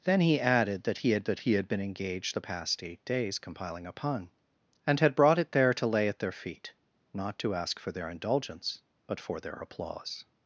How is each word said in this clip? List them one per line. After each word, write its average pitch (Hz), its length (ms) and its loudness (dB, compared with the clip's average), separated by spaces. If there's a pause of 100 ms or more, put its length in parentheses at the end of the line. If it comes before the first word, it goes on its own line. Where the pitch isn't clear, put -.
Then 185 180 4
he 160 180 6
added 117 440 2
that 107 160 0
he 127 120 2
had 104 140 2
that 101 160 -2
he 113 120 2
had 98 140 2
been 101 120 -2
engaged 95 560 -6
the 104 80 -2
past 87 400 -6
eight 87 240 -12
days 120 320 -2
compiling 87 480 -10
a 90 60 -12
pun 131 380 -4 (560)
and 143 140 2
had 147 160 4
brought 151 220 8
it 170 140 -2
there 131 220 6
to - 120 -2
lay 107 220 4
at 101 120 -2
their 95 120 -2
feet, - 420 -12 (400)
not 98 260 -6
to 104 140 -2
ask 87 240 -4
for - 140 -8
their 82 180 -6
indulgence, 90 720 -4 (240)
but - 140 -4
for 80 200 -6
their 80 140 -8
applause. - 680 -10 (220)